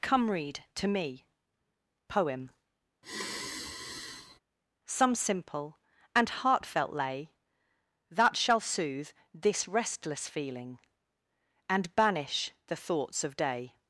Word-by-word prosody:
Come, 255 -5 +4
read 150 -8 -3
to 195 - 0
me 160 -10 -2 0.8
poem, 130 -10 0 2.4
Some 260 -2 +5
simple 160 -9 -2 0.4
and 235 -1 +7
heartfelt 260 +2 +2
lay, 140 +1 -4 0.8
That - - +6
shall 235 -2 +6
soothe 150 -8 -2 0.3
this 210 +4 +2
restless 185 -8 -2
feeling, 125 -4 -7 0.9
And 190 -1 +1
banish 200 - +3
the - - -3
thoughts - - -2
of 145 -3 -5
day. 125 -2 -2
160 Hz, 95 wpm, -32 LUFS, 135-210 Hz, 2.4 s, and